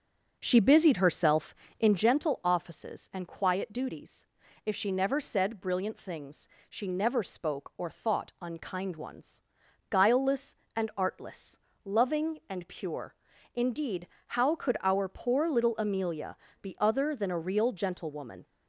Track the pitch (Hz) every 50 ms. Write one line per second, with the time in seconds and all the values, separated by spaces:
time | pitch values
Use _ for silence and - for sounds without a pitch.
0 | _ _ _ _ _ _ _ _ - - - 233 190 220 285 320 311 311 226 180
1 | 185 175 - - - 151 151 160 - - - _ - - - _ - 214 208 170
2 | 214 226 262 294 - 330 262 - - 175 180 170 - - 160 - - 78 - -
3 | - - - 185 180 - - - 202 185 180 190 202 _ 202 240 262 254 165 147
4 | 143 - - - - _ _ _ _ - - _ _ 220 202 - - 202 190 185
5 | 185 202 254 302 277 - - 196 185 208 226 180 170 185 180 185 190 214 220 -
6 | - 190 170 156 143 135 147 - - _ _ _ _ _ - - 208 185 180 185
7 | 196 240 254 254 185 - - - - 156 147 139 _ - _ - 180 160 - -
8 | - 226 196 127 - - _ _ 180 170 165 165 - - - 185 196 196 165 151
9 | 131 82 65 - - - - - _ _ _ _ _ _ _ _ _ _ - 190
10 | 190 220 240 262 269 269 277 269 - - - _ _ _ _ 226 220 214 - -
11 | 185 - - - 131 101 - - - - - _ _ _ _ _ _ 196 196 220
12 | 247 247 302 302 311 320 320 302 _ _ 196 185 175 - - - - 175 156 127
13 | 92 - _ _ _ _ _ - - _ _ 240 240 254 220 277 302 254 196 170
14 | 175 _ _ _ _ _ - 240 247 285 330 - - 277 226 - - 190 190 202
15 | 196 190 _ - - 247 240 277 311 339 294 240 226 233 226 - 214 208 196 190
16 | 185 175 165 151 120 80 - _ - - _ _ - 190 - - 208 214 214 262
17 | 277 302 302 208 208 185 180 170 160 180 196 208 220 254 214 170 202 185 180 -
18 | - 156 139 147 139 117 98 92 123 _ _ _ _